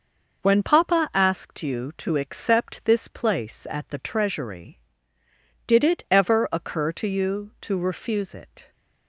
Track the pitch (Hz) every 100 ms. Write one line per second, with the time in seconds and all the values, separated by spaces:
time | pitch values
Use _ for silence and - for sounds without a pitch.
0 | _ _ _ _ 196 202 - 302 349 330
1 | 311 190 190 190 - - 147 120 131 -
2 | - 151 143 - - 226 - - - 226
3 | - - 233 165 110 - - 147 - 139
4 | - 220 202 - 120 90 85 - _ _
5 | _ _ _ _ _ _ - 233 302 349
6 | - 196 196 226 233 175 - 160 151 -
7 | 208 196 190 202 208 _ - 190 180 175
8 | - 208 196 95 - - - _ _ _